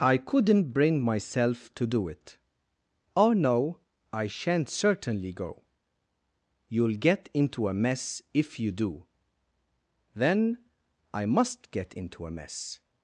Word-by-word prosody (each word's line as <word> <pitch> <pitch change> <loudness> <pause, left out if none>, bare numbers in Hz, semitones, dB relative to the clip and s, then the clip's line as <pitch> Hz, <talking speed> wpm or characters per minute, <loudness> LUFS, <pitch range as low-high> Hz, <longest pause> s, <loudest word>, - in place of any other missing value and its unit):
"I 130 0 +6
couldn't 205 - +3
bring 150 +3 +4
myself 120 +1 -1
to 120 - -1
do 115 -5 0
it. 75 - -15 0.8
Oh, 210 +5 +7
no; 145 - +2 0.3
I 110 0 -3
shan't 160 - -1
certainly 120 - 0
go." - - -9 1.1
"You'll 115 -1 +1
get 175 - +2
into 140 -7 +1
a 95 - -3
mess 125 +6 -2
if 150 -2 0
you 110 -2 -1
do." 95 -5 -4 1.1
"Then 205 - +2 0.6
I 105 0 -3
must 245 - +1
get 95 -1 -7
into 85 -1 -11
a 80 - -10
mess. 80 -3 -9
125 Hz, 130 wpm, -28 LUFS, 105-165 Hz, 1.1 s, Oh